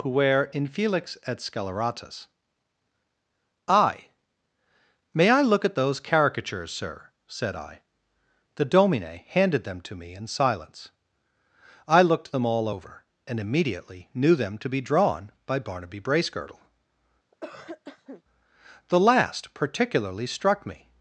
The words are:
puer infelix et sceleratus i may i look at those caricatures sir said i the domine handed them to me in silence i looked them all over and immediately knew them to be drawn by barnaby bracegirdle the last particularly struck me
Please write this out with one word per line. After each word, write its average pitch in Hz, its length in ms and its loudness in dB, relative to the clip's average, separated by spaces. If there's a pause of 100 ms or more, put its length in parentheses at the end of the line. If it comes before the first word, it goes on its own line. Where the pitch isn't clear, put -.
puer 135 520 2
infelix 160 720 -2
et 120 140 -6
sceleratus 107 880 -6 (1400)
i 170 380 2 (1080)
may 165 140 4
i 262 140 6
look 208 240 2
at 190 100 -2
those 135 240 0
caricatures 123 720 0
sir 80 380 -10 (180)
said 101 260 -6
i 76 280 -12 (760)
the 147 80 -2
domine 127 560 2
handed 180 440 0
them 90 180 -10
to - 140 -14
me 85 180 -14
in 104 140 -12
silence - 640 -4 (960)
i 165 160 8
looked 165 300 2
them 123 140 0
all 113 240 0
over - 380 -10 (200)
and 113 140 -6
immediately 101 760 -4
knew 147 220 6
them 107 240 -4
to 127 100 -8
be 131 120 -2
drawn 120 500 0 (160)
by 135 100 -2
barnaby 92 420 -10
bracegirdle 131 600 -4 (2250)
the 180 120 4
last 208 540 2
particularly 127 720 -2
struck - 360 -2
me - 240 -14 (120)